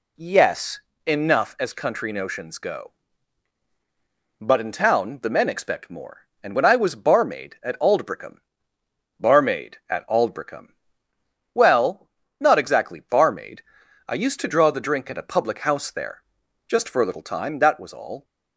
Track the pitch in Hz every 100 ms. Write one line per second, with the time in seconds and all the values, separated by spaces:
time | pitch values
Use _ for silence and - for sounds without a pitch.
0 | _ _ 165 190 117 85 - - _ _
1 | - 151 156 131 107 - 127 - 131 110
2 | 110 104 95 - 82 - 92 69 50 _
3 | _ _ _ _ _ _ _ _ _ _
4 | _ _ _ _ 110 127 110 104 214 139
5 | 98 139 113 147 220 - - 80 - 82
6 | 65 - _ _ 101 104 165 247 196 123
7 | 120 202 156 69 71 - 123 - 165 196
8 | 110 95 - _ _ _ _ _ _ _
9 | _ _ 110 143 131 85 58 - _ 90
10 | - 113 117 - 73 - _ _ _ _
11 | _ _ _ _ _ 226 220 127 131 202
12 | _ _ _ _ 285 156 135 127 - 82
13 | _ 123 156 90 50 - _ _ _ _
14 | - 127 254 - - 156 156 135 123 143
15 | - - - 185 110 - 147 143 - -
16 | 58 - _ _ _ _ _ 233 233 131
17 | 101 87 - 82 113 147 147 - 92 -
18 | - 123 _ _ _